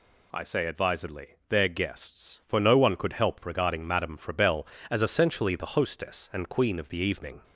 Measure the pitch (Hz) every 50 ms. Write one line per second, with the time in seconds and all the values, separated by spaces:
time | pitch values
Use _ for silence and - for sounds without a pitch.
0 | _ _ _ _ _ _ - 82 90 - - 98 85 82 80 - 95 90 87 82
1 | - 76 73 73 71 - _ _ _ _ 110 104 98 90 85 87 87 71 64 -
2 | - - - - - - - - _ _ - 107 101 107 123 135 131 110 92 -
3 | - 92 - - 117 95 - - - 87 82 90 90 87 82 80 82 82 87 90
4 | 85 80 80 - - - 82 - 104 95 80 76 - - - - - - 123 110
5 | 110 107 - - 170 165 - - 110 98 90 87 - - - 147 139 - - -
6 | - - - - - - - 95 87 - - - 131 113 95 82 76 - - 85
7 | 92 101 95 - - 71 - - - _ _